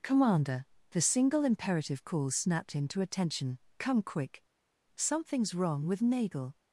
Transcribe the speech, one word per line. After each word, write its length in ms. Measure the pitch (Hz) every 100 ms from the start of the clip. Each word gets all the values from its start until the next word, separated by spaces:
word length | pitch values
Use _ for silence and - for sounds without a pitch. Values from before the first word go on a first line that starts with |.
"Commander." 640 | - 269 254 175 135 131 - - _
The 100 | 180
single 440 | - 247 262 302
imperative 580 | 285 214 196 170 - 139
call 280 | - 165 135
snapped 400 | - - 165 -
him 160 | 147 143
to 120 | 196
attention. 580 | 190 - 170 - 131 127 - _
"Come 220 | 254 247
quick. 420 | - 170 131 - _ _ _ _ _
Something's 580 | - - 311 320 277 208
wrong 340 | 175 180 143 156
with 140 | 196
Nagel!" 540 | 240 254 214 143 131 - _